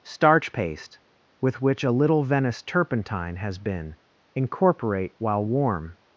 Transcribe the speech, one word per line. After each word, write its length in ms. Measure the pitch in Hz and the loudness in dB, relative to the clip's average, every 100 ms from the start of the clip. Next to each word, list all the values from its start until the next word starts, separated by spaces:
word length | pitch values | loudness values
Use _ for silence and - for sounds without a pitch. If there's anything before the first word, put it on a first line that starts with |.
Starch 500 | - - 156 160 - | -20 4 6 6 2
paste, 480 | - 87 78 - - _ _ _ _ | -4 -4 -6 -14 -20 _ _ _ _
with 200 | 131 - | -2 2
which 220 | 135 135 | 0 2
a 80 | 131 | 0
little 320 | 123 147 156 | 2 4 2
Venice 380 | 131 139 131 117 | 2 0 0 -4
turpentine 760 | - 180 170 120 95 98 85 90 | -2 -2 0 -2 -2 -6 -6 -6
has 200 | 104 92 | -8 -6
been 380 | 104 92 78 78 _ _ _ 131 | -4 -4 -8 -14 _ _ _ -6
incorporate 800 | 131 - 190 160 113 98 92 _ | -4 2 2 2 -2 -2 -4 _
while 260 | 110 104 | -2 0
warm. 560 | 104 131 135 90 80 87 _ | 0 0 0 -2 -6 -16 _